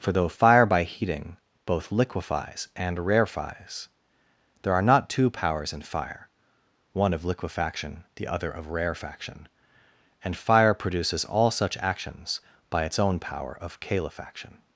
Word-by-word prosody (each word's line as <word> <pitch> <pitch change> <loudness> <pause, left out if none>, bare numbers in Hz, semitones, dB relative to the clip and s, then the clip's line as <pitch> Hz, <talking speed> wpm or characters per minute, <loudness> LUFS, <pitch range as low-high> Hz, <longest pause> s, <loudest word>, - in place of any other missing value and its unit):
For, 95 - 0
though 90 -3 +2
fire 115 +6 +8
by 95 -5 +4
heating, 85 - -5 0.3
both - - -2
liquefies 125 +5 -2
and 90 -1 -4
rarefies, 105 +1 -1 0.8
there 95 - +1
are 90 - +4
not 130 +7 +5
two 130 -1 +3
powers 80 -9 -3
in 75 -1 -11
fire, 75 - -7 0.6
one 100 -1 +2
of 80 0 -5
liquefaction, 90 0 -5
the - - -8
other - - -4
of 80 0 -11
rarefaction: 85 0 -6 0.8
and - - -4
fire 110 -1 +6
produces 90 -4 -1
all 115 +2 +3
such 105 -4 -1
actions 95 -1 -4 0.3
by 80 - +1
its 80 - -3
own 100 -4 +2
power - - -8
of - - -12
calefaction. - - -7
95 Hz, 140 wpm, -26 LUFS, 85-110 Hz, 0.8 s, fire